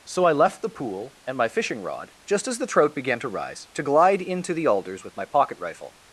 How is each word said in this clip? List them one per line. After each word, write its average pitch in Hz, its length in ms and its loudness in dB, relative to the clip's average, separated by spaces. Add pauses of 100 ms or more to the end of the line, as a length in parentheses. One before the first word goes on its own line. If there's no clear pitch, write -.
So - 220 0
I 165 80 6
left 156 300 4
the 226 60 -4
pool 113 460 -8 (120)
and 131 100 -6
my 117 100 2
fishing 143 340 -4
rod, 73 320 -8 (120)
just 196 220 0
as 247 100 -4
the 254 100 -4
trout 151 280 2
began 127 240 -2
to 127 100 -8
rise, 73 460 -10
to 160 80 -4
glide 165 400 4
into 180 320 -6
the 160 140 -2
alders 95 360 0
with - 140 -14
my 98 80 -8
pocket 139 340 0
rifle. 82 380 -10 (160)